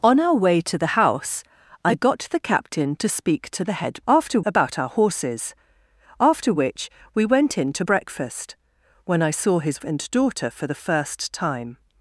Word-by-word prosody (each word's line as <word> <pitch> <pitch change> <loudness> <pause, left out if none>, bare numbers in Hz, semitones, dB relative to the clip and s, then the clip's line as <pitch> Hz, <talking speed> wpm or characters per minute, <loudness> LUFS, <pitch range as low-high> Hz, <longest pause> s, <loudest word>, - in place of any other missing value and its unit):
On 245 +5 +7
our 340 +2 +3
way 180 - +4
to - - -3
the - - 0
house, - - +2 0.4
I - - +5
got - - +1
the 340 - 0
Captain 145 - -1
to 215 - -1
speak 170 -6 -1
to 190 - -3
the 205 0 -3
head - - -5
after 275 -5 +4
about 210 - +1
our - - -1
horses, 175 - -1 0.7
after 310 +5 +4
which - - -2 0.2
we 215 0 +2
went 265 +5 +3
in 135 +1 -1
to 185 - -2
breakfast, 195 +1 -2 0.5
when 170 -3 +1
I 155 - +2
saw 175 +2 +1
his 150 -3 -4
and 150 -3 -5
daughter 245 - +1
for 150 +5 -8
the 145 0 -7
first 155 -5 -2
time. 120 -3 -5
185 Hz, 180 wpm, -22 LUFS, 150-240 Hz, 0.7 s, On